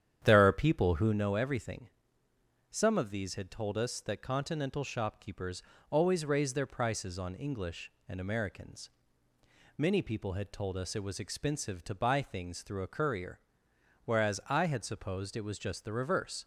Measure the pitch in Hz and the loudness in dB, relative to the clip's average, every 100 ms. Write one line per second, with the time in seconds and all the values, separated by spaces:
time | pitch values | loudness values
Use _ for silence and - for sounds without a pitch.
0 | _ _ - 107 98 - 151 160 92 82 | _ _ 8 10 10 8 2 4 4 4
1 | 110 104 101 101 131 131 - - - _ | 2 2 2 0 0 -4 -6 -12 -14 _
2 | _ _ _ _ _ _ _ - 220 208 | _ _ _ _ _ _ _ 2 2 2
3 | 110 101 95 - 92 - 104 104 120 - | 0 -4 -4 -6 -8 -6 -2 0 -2 -4
4 | - 101 - 131 139 160 135 147 131 - | -6 -6 -4 -4 -2 -4 -2 -4 -4 -2
5 | 107 - - - 92 90 - - _ 147 | -4 -4 -14 -8 -6 -8 -14 -20 _ 2
6 | 180 185 147 143 143 135 135 - 117 107 | 4 2 2 2 2 -2 -4 0 0 0
7 | 98 90 90 92 143 123 87 - - _ | -4 -6 -6 -6 -6 -4 -4 -6 -14 _
8 | - 92 92 113 101 - 90 - - _ | -10 -6 -4 -2 -4 -6 -16 -16 -18 _
9 | _ _ _ _ _ _ - - 156 202 | _ _ _ _ _ _ -16 0 2 2
10 | - 110 101 92 104 - 101 92 90 110 | 0 -2 -2 -2 -4 -4 -4 -2 -4 -4
11 | 98 90 104 - 147 151 - 90 - 101 | -4 -6 -8 -4 -4 -2 -6 -8 -8 -2
12 | 120 143 - 95 87 87 - 98 92 - | 2 2 -2 -8 -8 -10 -8 -6 -6 -2
13 | 151 104 87 - _ _ _ _ _ _ | -2 -2 -6 -12 _ _ _ _ _ _
14 | - 113 107 101 - 143 175 131 - 107 | 0 2 2 0 -2 0 2 -2 -4 -8
15 | - 95 98 117 104 101 104 90 - 110 | -4 -4 -4 -6 -6 -4 -4 -6 -6 -4
16 | 131 180 - - | 0 -2 -2 -12